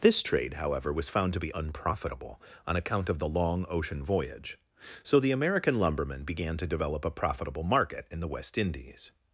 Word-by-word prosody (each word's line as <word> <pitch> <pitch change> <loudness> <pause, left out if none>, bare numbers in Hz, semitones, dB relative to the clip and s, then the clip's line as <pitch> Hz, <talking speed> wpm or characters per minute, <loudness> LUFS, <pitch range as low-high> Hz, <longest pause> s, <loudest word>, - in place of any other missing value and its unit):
This 220 +1 +9
trade, 65 - +1
however, 75 0 -2
was 80 -1 +1
found 95 -3 +2
to 90 - -2
be 80 -1 -3
unprofitable 80 -1 -4 0.3
on 85 - +1
account 95 +1 -1
of 85 - +1
the 75 - -2
long 85 +2 +1
ocean 80 -4 -3
voyage, - - -2 0.4
so 145 - +7
the 135 0 +3
American 155 - +3
lumbermen 70 -6 0
began 80 0 -4
to 90 - -2
develop 75 -1 -2
a - - -1
profitable 80 - -3
market 85 - +2
in 85 - -8
the 85 - -4
West 75 - -3
Indies. - - -4
85 Hz, 185 wpm, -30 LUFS, 75-95 Hz, 0.4 s, This